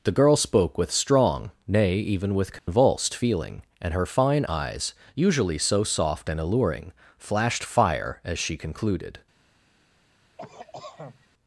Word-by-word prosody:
The - - +1
girl 145 +2 +6
spoke 145 - +2
with - - 0
strong, 135 -3 +2 0.2
nay, 95 -2 +2
even 100 -1 -2
with 95 -1 -2
convulsed - - +2
feeling, 120 -3 -3 0.2
and 90 -2 -5
her 90 0 0
fine 140 +5 +2
eyes, 75 - -4 0.2
usually 140 - +1
so 100 +7 +2
soft 110 - -2
and 80 - -4
alluring, 80 - -2 0.2
flashed 110 +3 -1
fire - - 0
as - - -6
she 80 - -3
concluded. 85 +5 -6
105 Hz, 125 wpm, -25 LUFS, 90-130 Hz, 0.2 s, girl